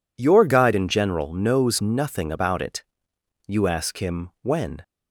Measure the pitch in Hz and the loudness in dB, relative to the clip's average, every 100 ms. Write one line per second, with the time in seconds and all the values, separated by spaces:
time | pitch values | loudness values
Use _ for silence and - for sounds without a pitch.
0 | _ - 127 202 180 127 123 104 92 104 | _ -2 4 4 6 4 4 2 0 0
1 | 101 85 73 87 107 135 127 - 104 120 | 0 -2 -4 -2 0 2 0 0 -2 -2
2 | 147 - 78 82 90 87 60 - _ _ | -4 -4 -6 -2 -2 -2 -6 -10 _ _
3 | _ _ _ _ - 104 95 82 - - | _ _ _ _ -6 0 0 0 -4 -6
4 | 92 87 87 _ 113 160 90 67 - _ | -6 -6 -8 _ -4 -4 -4 -10 -18 _
5 | _ | _